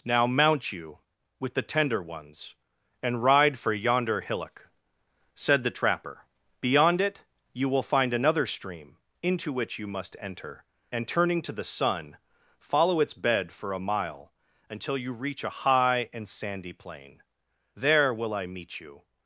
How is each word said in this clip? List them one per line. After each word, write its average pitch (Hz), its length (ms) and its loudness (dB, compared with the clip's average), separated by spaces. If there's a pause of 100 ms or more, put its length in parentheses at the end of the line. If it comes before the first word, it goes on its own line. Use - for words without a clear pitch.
"Now 120 200 4
mount 143 460 2
you, 80 260 -12 (420)
with - 140 -6
the 131 80 0
tender 127 400 0
ones, 80 540 -12 (480)
and 120 180 0
ride 139 380 6
for 113 120 0
yonder 113 500 0
hillock," - 500 -8 (640)
said 139 280 2
the 120 60 2
trapper; 90 560 -2 (340)
"beyond 147 400 4
it, 196 240 -2 (300)
you 131 160 -2
will 131 140 2
find 131 280 2
another 135 360 2
stream, 85 500 -10 (240)
into 175 320 -2
which 123 240 -2
you 107 80 -6
must 98 340 -8
enter, 87 460 -12 (260)
and 120 160 -4
turning 175 360 0
to - 80 -8
the 104 120 -6
sun, 87 540 -2 (400)
follow 170 420 2
its 147 140 0
bed 104 380 0
for 98 220 -6
a 95 120 -4
mile, 87 480 -4 (380)
until 123 260 -6
you 127 160 -6
reach 131 300 -6
a 104 140 -6
high 127 540 4
and 110 160 -8
sandy 95 460 -6
plain; 71 480 -16 (540)
there 143 360 4
will 110 220 -2
I 95 140 -2
meet 90 320 -10
you. 73 240 -16 (220)